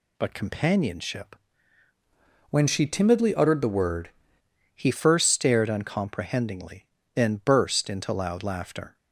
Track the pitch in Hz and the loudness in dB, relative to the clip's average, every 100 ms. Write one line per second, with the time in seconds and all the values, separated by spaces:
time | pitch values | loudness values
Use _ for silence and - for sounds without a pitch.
0 | _ _ 101 - 104 - 156 196 127 82 | _ _ -6 -4 -10 -2 0 2 0 -6
1 | - 107 - - _ _ _ _ _ _ | -10 -12 -16 -20 _ _ _ _ _ _
2 | _ _ _ _ _ 147 147 - 147 - | _ _ _ _ _ 0 0 0 -2 2
3 | 208 233 226 151 151 156 127 98 90 85 | 4 4 2 2 2 2 0 0 -2 -2
4 | 85 _ _ _ _ _ _ _ 135 - | -8 _ _ _ _ _ _ _ -2 4
5 | 160 165 - - 139 117 110 104 101 - | 4 4 2 2 2 2 2 -2 -4 -6
6 | 101 - 101 127 113 92 85 98 _ _ | -6 -6 -4 -4 -4 -8 -12 -16 _ _
7 | _ - 117 104 - 135 98 - - 98 | _ 0 0 0 4 4 4 -2 -4 -8
8 | - 98 90 87 98 92 87 - - _ | -4 -4 -4 -6 -6 -6 -8 -12 -14 _
9 | _ | _